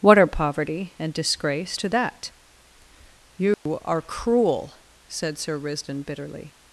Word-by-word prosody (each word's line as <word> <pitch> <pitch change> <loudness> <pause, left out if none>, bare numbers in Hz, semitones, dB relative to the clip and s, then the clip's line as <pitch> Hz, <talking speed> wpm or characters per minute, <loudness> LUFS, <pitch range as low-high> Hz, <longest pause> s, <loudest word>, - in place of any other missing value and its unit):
What 210 0 +11
are 190 -3 +10
poverty 155 +4 -2
and 160 0 -5
disgrace 160 +1 0
to 200 - -1
that?" 240 +3 -1 1.1
"You 190 -5 0
are 160 - 0
cruel," 235 +8 +1 0.3
said 155 -3 -4
Sir 150 0 -3
Risdon 145 -1 -6
bitterly. 145 0 -11
160 Hz, 125 wpm, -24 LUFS, 150-190 Hz, 1.1 s, What